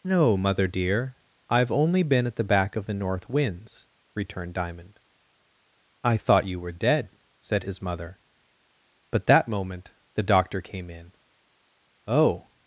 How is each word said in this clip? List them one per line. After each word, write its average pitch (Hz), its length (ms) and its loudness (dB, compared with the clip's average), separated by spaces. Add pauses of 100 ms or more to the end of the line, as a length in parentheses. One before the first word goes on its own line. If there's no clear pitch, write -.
"No, 170 340 4
mother 95 300 2
dear. 95 480 -2 (340)
I've 123 220 2
only 160 320 2
been 127 240 2
at 117 80 -6
the 117 80 -2
back 98 320 2
of 101 120 -4
the 107 80 -4
north 95 340 -4
winds," 113 600 -4 (260)
returned 90 400 -6
Diamond. 87 460 -8 (1040)
"I 117 140 2
thought 95 280 4
you 90 140 -6
were 87 120 -8
dead," 123 380 -2 (300)
said - 240 -2
his 98 160 -8
mother. 87 400 -8 (920)
But 104 160 -2
that 147 220 4
moment 92 440 -6 (220)
the 110 80 -2
doctor 95 380 2
came 90 300 -10
in. 85 220 -16 (920)
"Oh! 117 420 0 (180)